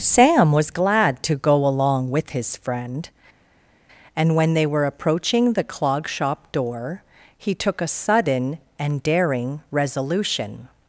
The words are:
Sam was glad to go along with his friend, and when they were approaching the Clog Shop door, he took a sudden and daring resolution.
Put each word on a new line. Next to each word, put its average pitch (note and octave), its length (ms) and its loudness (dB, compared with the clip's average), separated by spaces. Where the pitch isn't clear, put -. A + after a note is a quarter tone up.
Sam B3 480 6
was D3+ 200 2
glad F#3+ 500 0
to D#3 140 -2
go D3 200 4
along C3+ 540 2
with C#3+ 220 -2
his - 260 -6
friend, B2 500 -8
and D#3+ 220 2
when D#3+ 200 2
they D#3 100 2
were D3 200 0
approaching F3+ 680 0
the G3+ 100 -2
Clog D3 420 -2
Shop - 460 -6
door, B2+ 500 -6
he G3 180 -4
took - 240 -4
a E3 80 -4
sudden D3 720 0
and D3 240 -4
daring D3 600 -2
resolution. C3+ 960 -4